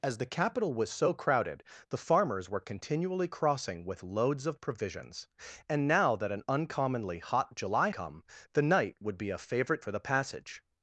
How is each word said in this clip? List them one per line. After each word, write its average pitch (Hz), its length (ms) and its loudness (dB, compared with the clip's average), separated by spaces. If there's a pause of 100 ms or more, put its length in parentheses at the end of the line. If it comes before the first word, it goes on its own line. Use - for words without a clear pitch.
As 127 140 0
the 120 80 -2
capital 190 480 0
was 110 180 0
so - 220 2
crowded, 107 500 2 (260)
the 135 80 -2
farmers 131 520 2
were 98 100 0
continually 175 680 -2
crossing 131 580 0
with 92 160 -6
loads 123 460 0
of 151 120 -4
provisions, 82 680 -8 (420)
and 147 180 2
now 156 280 4
that 101 160 -2
an 101 160 -4
uncommonly 131 720 0
hot - 360 0
July 113 360 0
come 80 320 -10 (300)
the 147 80 4
night 147 400 2
would 101 160 -4
be 101 140 -4
a 90 80 -4
favorite 127 440 -2
for - 120 -8
the 101 100 -4
passage. - 600 -4 (200)